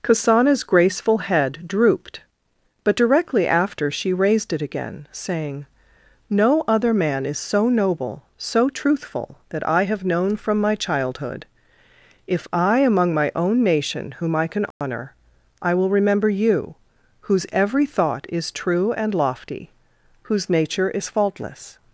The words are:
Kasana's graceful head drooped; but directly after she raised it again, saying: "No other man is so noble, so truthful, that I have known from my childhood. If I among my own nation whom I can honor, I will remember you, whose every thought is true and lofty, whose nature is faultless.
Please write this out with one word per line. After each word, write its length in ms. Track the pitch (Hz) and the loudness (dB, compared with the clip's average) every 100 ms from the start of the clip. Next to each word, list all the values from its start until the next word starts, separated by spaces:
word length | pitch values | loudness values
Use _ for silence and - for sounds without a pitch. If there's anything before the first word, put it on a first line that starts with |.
Kasana's 600 | - 226 - 226 269 269 | 2 2 4 4 4 2
graceful 560 | - 180 185 - - 220 | 2 4 4 2 0 0
head 400 | - 175 135 143 170 | 0 0 0 -4 -6
drooped; 560 | 190 226 147 - - _ _ _ _ _ _ - | 2 2 2 -6 -20 _ _ _ _ _ _ -2
but 100 | 208 | 2
directly 500 | 240 285 349 240 170 | 4 2 2 0 2
after 460 | 170 196 - 147 | 0 0 -2 -4
she 220 | - 190 | -2 -2
raised 400 | 185 196 220 - | 2 2 2 0
it 80 | 156 | -4
again, 440 | 147 139 117 - 143 | -4 -6 -8 -10 -16
saying: 540 | - - 170 147 139 143 _ _ _ _ _ _ | -12 -6 -4 -4 -8 -12 _ _ _ _ _ _
"No 340 | 202 220 311 - | 2 4 4 2
other 240 | 220 233 | 0 2
man 320 | 220 156 135 135 | 2 2 0 -4
is 120 | 151 | -6
so 300 | - 202 233 | -2 0 2
noble, 560 | 233 196 170 127 143 _ _ | 2 2 0 -4 -8 _ _
so 320 | - 226 262 | -2 0 0
truthful, 720 | - 285 294 - - - - _ | 0 0 0 -2 -8 -8 -16 _
that 180 | 160 - | -6 0
I 160 | 165 | 0
have 220 | 196 208 185 | 0 -2 0
known 320 | 170 190 208 | 0 0 -2
from 200 | - 208 | -2 0
my 160 | 208 | 0
childhood. 720 | 214 - 147 131 127 135 - - _ _ _ _ _ _ _ - | -2 -2 -2 -2 -4 -8 -8 -14 _ _ _ _ _ _ _ -4
If 220 | 175 - | -4 -2
I 300 | 175 185 240 | 0 2 4
among 340 | 269 196 180 | 4 4 2
my 160 | 156 147 - | 2 0 0
own 260 | 175 240 | 0 2
nation 500 | 220 156 139 - - | 2 2 0 -8 -10
whom 240 | - 165 160 | -6 -2 -2
I 120 | 160 | -2
can 160 | 208 208 | -2 -4
honor, 500 | - 143 117 131 _ _ _ _ _ | -6 -6 -6 -10 _ _ _ _ _
I 120 | 175 | -2
will 160 | 180 190 | 0 2
remember 400 | 202 202 202 214 | 2 2 2 0
you, 460 | 196 226 175 - - _ _ _ _ | 2 2 0 -2 -14 _ _ _ _
whose 260 | - 196 - | -2 0 0
every 340 | 185 202 269 285 | 0 0 2 0
thought 400 | - 160 123 - | 0 -2 -2 -6
is 220 | 170 - | -6 -6
true 420 | - - 175 202 | -6 -2 0 0
and 200 | 226 220 | -2 -2
lofty, 560 | 190 139 131 - 143 170 _ _ _ _ _ | 0 0 -2 -10 -12 -12 _ _ _ _ _
whose 240 | - 208 - | -4 -4 0
nature 420 | 165 156 - 190 | 0 0 -2 -2
is 180 | 196 - | -2 -4
faultless. 680 | 214 202 - - - - - _ | -2 -2 -2 -12 -12 -20 -20 _